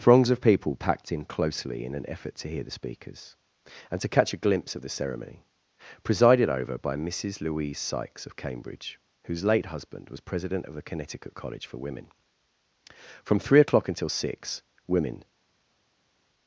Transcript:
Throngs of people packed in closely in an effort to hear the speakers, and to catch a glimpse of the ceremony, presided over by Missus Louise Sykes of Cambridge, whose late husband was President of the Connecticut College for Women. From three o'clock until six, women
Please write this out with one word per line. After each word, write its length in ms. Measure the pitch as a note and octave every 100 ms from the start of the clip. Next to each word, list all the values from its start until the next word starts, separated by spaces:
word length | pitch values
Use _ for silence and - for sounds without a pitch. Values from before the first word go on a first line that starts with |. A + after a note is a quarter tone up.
Throngs 300 | B2 B2+ A#2+
of 100 | B2
people 340 | A#2 G2 -
packed 360 | C2+ F#2+ - -
in 140 | D#2+
closely 600 | - - D#2+ - C2+ A#1
in 80 | A#1+
an 160 | C#2+ -
effort 240 | - - -
to 100 | E2
hear 160 | D#2
the 160 | G#1+ -
speakers, 560 | B1 A#1 - G1+ - _ _ _ - - -
and 100 | E2+
to 60 | -
catch 260 | - A2+
a 100 | F2
glimpse 320 | G#2 F#2+ -
of 60 | -
the 80 | B1+
ceremony, 560 | - C#2 A#1 G1+ - _ _ _ _ - -
presided 480 | - G2 A#2+ B2+ G2
over 300 | C2 A#1 B1
by 160 | D2
Missus 440 | C#2 E2 - G2+ G2
Louise 380 | D#2 D#2 D2 C#2
Sykes 480 | - B1+ G#1+ -
of 100 | -
Cambridge, 640 | - C#2+ B1 G#1+ G1+ - - _ _
whose 180 | - E2+
late 240 | G2+ A2 E2
husband 420 | D#2 - G1+ G1+
was 100 | C2
President 460 | - F2+ F2 F#2
of 80 | -
the 80 | D2+
Connecticut 540 | - E2 D2+ - -
College 320 | - C2 G#1+ -
for 100 | A#1+
Women. 300 | C#2 B1+ - _ _ _ _ _ _ _ - - - -
From 140 | - G#2
three 220 | - C#3
o'clock 280 | C#3+ A#2 -
until 220 | F2 D#2+
six, 560 | - - - - - _ _ -
women 380 | F2 C#2 G#1 - _ _ _ _ _ _ _ _ _ _ _